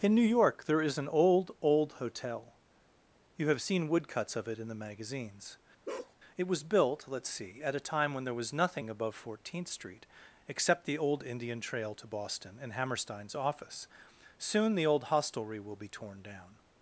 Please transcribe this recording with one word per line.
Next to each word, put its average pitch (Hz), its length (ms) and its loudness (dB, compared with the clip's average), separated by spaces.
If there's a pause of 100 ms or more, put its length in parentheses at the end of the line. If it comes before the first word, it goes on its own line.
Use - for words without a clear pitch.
In 208 140 6
New 233 100 8
York 220 380 6
there 156 180 4
is 151 160 0
an 143 100 -2
old, 180 440 6 (100)
old 151 320 4
hotel. 117 640 -8 (800)
You 151 140 0
have 139 120 4
seen 180 260 0
woodcuts 151 480 0
of 110 120 -4
it 113 100 -4
in 113 100 -10
the 113 60 -8
magazines. 107 840 -10 (800)
It 180 100 -2
was 160 160 -2
built 156 420 4
let's 131 220 -6
see 107 340 -10
at 143 140 -2
a 139 60 -2
time 147 320 0
when 131 100 -4
there 123 100 -4
was 117 200 -6
nothing 147 360 -2
above 110 240 -4
Fourteenth 170 540 -10
Street - 380 -12 (420)
except - 380 0
the 147 120 -2
old 147 240 0
Indian 120 380 -6
trail 107 360 -6
to - 120 -18
Boston 104 540 -8
and 120 100 -10
Hammerstein's 113 640 -6
office. - 540 -6 (480)
Soon 214 380 0
the 160 100 2
old 147 260 4
hostelry 110 480 0
will 104 160 -10
be 101 140 -12
torn 98 320 -12
down. 98 380 -18 (220)